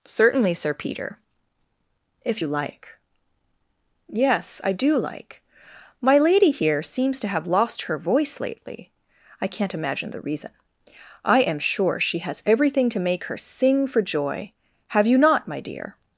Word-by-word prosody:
"Certainly, 225 -5 +3
Sir 150 -3 0
Peter, - - -8 1.1
if 230 -2 -3
you 160 - -3
like." 145 -1 -6 1.2
"Yes, 255 +3 0
I 195 - 0
do 275 +11 +2
like. - - -7 0.6
My 265 +3 +6
lady 345 +2 +5
here 155 - 0
seems 265 +7 +1
to 210 - -3
have 165 -3 -3
lost 200 +7 +1
her - - -4
voice 285 +1 0
lately. - - -10 0.5
I - - -1
can't 195 -3 -5
imagine 140 -4 -4
the - - -11
reason. 150 +1 -6 0.7
I 260 - +5
am 160 -11 0
sure 180 +4 0
she 170 - 0
has 175 +1 -5
everything 265 +2 +3
to 215 - -3
make 180 0 -2
her - - -7
sing 270 +1 +1
for 245 -3 +1
joy; 155 +1 -4 0.4
have 210 0 +3
you 255 +2 +5
not, 310 +2 +4
my - - -7
dear?" - - -11
220 Hz, 155 wpm, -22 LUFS, 170-270 Hz, 1.2 s, My